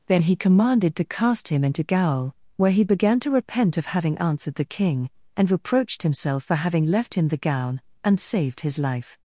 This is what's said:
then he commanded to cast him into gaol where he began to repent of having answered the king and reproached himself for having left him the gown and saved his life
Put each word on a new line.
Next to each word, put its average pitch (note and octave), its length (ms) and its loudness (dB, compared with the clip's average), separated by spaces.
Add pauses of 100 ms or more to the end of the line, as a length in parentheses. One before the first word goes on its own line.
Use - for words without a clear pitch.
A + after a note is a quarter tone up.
then F3+ 160 4
he F3+ 120 4
commanded G3 600 4
to F3 80 -2
cast - 440 -2
him C#3+ 160 0
into C#3 200 -2
gaol D3+ 500 0 (240)
where F#3+ 140 4
he G3+ 120 2
began G#3 380 2
to C#4+ 100 -4
repent A#3+ 460 0
of D#3+ 100 -4
having E3 300 -2
answered D#3 380 -2
the D3 100 -4
king C3+ 440 -2 (280)
and G3 120 2
reproached A3+ 540 -2
himself C#3 400 -2
for F3 120 -2
having D#3+ 300 0
left G3 300 -2
him D#3+ 140 0
the D#3 80 -2
gown C3 440 -4 (220)
and G3+ 160 2
saved D3 420 -2
his D3 160 -4
life C3 400 -6 (180)